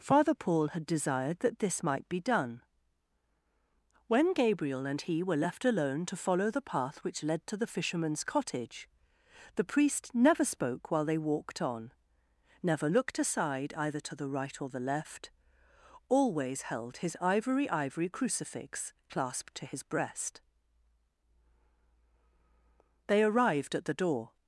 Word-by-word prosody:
Father 305 +3 +6
Paul 165 - +1
had 155 0 -7
desired 150 0 0
that 235 -2 +1
this 205 -6 0
might 135 -1 -1
be 180 - -2
done. 140 - 0 1.4
When 305 +11 +5
Gabriel 170 - +1
and 140 +1 -2
he 165 +1 -1
were 180 -3 +1
left 175 - -1
alone 165 - +2
to 195 - -4
follow 190 +3 +2
the 280 +5 -3
path 130 +2 -3
which 185 - -4
led 160 +2 -2
to - - -5
the 235 +2 -2
fisherman's 165 -5 -1
cottage, 295 -2 -3 0.7
the - - +3
priest 290 -1 +2
never 310 +7 +7
spoke 130 - -2
while 155 -2 +2
they 160 0 +1
walked 150 -1 -3
on 115 -1 -4 0.7
never 155 -3 +1
looked 250 - +2
aside 150 - 0
either 150 -1 -2
to 165 +2 -8
the 145 -2 -6
right 135 +2 -5
or 140 - -5
the 130 - -7
left 140 +5 -5 0.8
always 155 - +2
held 120 +2 -7
his 175 -3 -4
ivory 220 +10 +2
ivory 155 - -1
crucifix 190 - -3 0.2
clasped - - -4
to - - -8
his - - -8
breast. - - -3 2.7
They 205 +1 +6
arrived 215 - +3
at - - -3
the 155 - -1
door. 150 -10 -1
165 Hz, 145 wpm, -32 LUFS, 145-220 Hz, 2.7 s, never